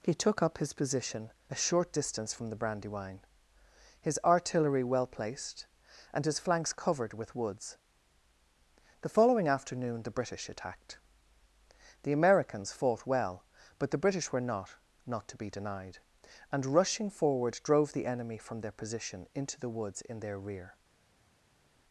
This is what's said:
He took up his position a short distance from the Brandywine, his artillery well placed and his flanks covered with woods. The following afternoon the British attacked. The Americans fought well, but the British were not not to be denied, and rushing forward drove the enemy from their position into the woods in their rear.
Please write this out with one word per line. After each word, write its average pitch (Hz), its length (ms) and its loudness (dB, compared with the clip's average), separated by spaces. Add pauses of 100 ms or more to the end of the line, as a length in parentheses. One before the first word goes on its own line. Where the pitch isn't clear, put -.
He 170 120 2
took - 260 2
up 165 160 2
his 151 160 -4
position 127 580 -2 (200)
a 135 40 -8
short 175 380 2
distance 123 400 -2
from 117 140 -6
the 110 80 -6
Brandywine, 104 680 -4 (760)
his 151 240 -2
artillery 160 580 4
well 127 220 2
placed - 640 -8 (460)
and 143 120 -2
his 151 140 0
flanks 170 340 0
covered 131 400 0
with 110 220 -10
woods. 110 440 -4 (1200)
The 160 80 -6
following 220 400 6
afternoon 123 540 0
the 113 140 -6
British - 320 -4
attacked. - 500 -12 (1040)
The 143 100 0
Americans 151 580 4
fought 123 360 0
well, 113 380 0 (320)
but 139 140 -2
the 147 100 0
British 190 300 2
were 123 160 0
not 98 300 -4 (280)
not 117 240 -6
to - 80 -16
be 104 140 -8
denied, 98 480 -8 (540)
and 135 220 0
rushing 190 360 2
forward 127 540 0
drove 147 260 6
the - 160 -4
enemy 117 320 -4
from 113 220 -10
their 107 180 -8
position 104 560 -8
into 139 240 -6
the 123 120 -6
woods 110 320 -6
in 113 180 -10
their 104 180 -6
rear. 95 400 -10 (1120)